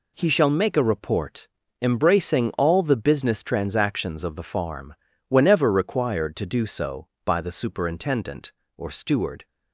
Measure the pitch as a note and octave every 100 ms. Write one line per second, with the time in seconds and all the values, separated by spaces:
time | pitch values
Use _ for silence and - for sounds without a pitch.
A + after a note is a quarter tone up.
0 | _ - E3 - C#3+ D3 G#3 D#3 A#2 G#2
1 | - G2 C#2+ - - _ _ _ B2 A#2+
2 | D#3+ G3 - C#3 A#2 - D3 F#3 D#3+ B2
3 | C#3+ D3+ B2+ G#2+ - A2 G2+ G#2+ G2+ -
4 | F#2 D#2+ E2+ D#2 - G2+ E2+ C#2+ C#2 -
5 | _ _ _ C3 D3+ G3+ C3 F#2+ F2 C3
6 | B2 F#2 D#2 - F#2 B2 A2 - C#2 C2+
7 | - _ - E2+ E2+ - A#2 - E2+ E2
8 | - B2 F2+ C#2 - _ _ - D#2+ -
9 | - C#3 D#2+ C#2 - _ _